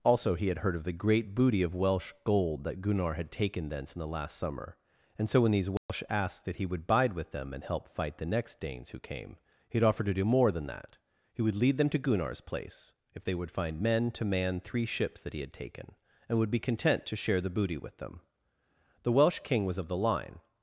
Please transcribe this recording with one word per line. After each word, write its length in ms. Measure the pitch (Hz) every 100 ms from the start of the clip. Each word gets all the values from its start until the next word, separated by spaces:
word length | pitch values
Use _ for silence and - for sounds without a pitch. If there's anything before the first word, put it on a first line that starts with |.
Also 320 | 120 123 104
he 120 | 85 95
had 120 | 85
heard 160 | 101
of 80 | 85
the 100 | 82
great 420 | 87 104 110 98
booty 260 | 104 127 104
of 140 | 87
Welsh 380 | 90 95 95 - -
gold 400 | - 104 85 73
that 180 | 76 73
Gunnar 320 | 98 101 87
had 180 | 78 80
taken 380 | - 101 92 78
thence 240 | 73 67
in 60 | 87
the 80 | 78
last 300 | 80 73 -
summer; 400 | 85 69 - - _ _ _ -
and 100 | 107
so, 120 | 131
when 100 | 113
these 180 | 104 92
Welsh 320 | 95 - - -
asked 360 | 107 95 -
that 100 | -
he 100 | 87
would 220 | 92 87 82
bide 260 | 113 127
with 160 | 87 76
them 240 | 71 67
and 100 | 67
help 240 | - 82 -
fight 300 | - 78 -
the 80 |
next 340 | 82 110 - -
Danes 300 | 78 64 60
who 100 | 65
came, 380 | - 65 50 - _ _ _
he 80 | 117
had 60 |
offered 240 | 110 - 101
to 60 |
do 100 | 92
more 260 | 101 127 120
than 140 | 82
that 320 | 71 53 - _ _ _ _
he 100 | -
would 120 | 110
lead 220 | 101 127 139
them 120 | 147
to 100 | 147
Gunnar's 420 | 131 101 69 62
place 520 | - 73 50 - - _ _
if 100 | 90
they 120 | -
would 160 | 90 87
find 320 | - 82 80
men 300 | 113 113 117
to 140 | -
man 360 | 107 95 92 92
three 240 | - 120
ships 360 | 117 - - -
that 120 | -
he 80 | 78
had 100 | 67
taken, 440 | - 62 - - - _ _ -
and 100 | 113
would 120 | 110
be 80 | 113
content 460 | - 117 160 117 -
to 80 | 107
share 240 | - 95
the 80 | 90
booty 280 | 95 95 78
with 200 | - _
them. 240 | 55 82 _ _ _ _ _ _ _ _
The 80 | 123
Welsh 280 | 117 156 -
king 260 | - 120
was 120 | 95 90
of 120 | 82
the 80 | 90
line 420 | 110 85 50 60 _ _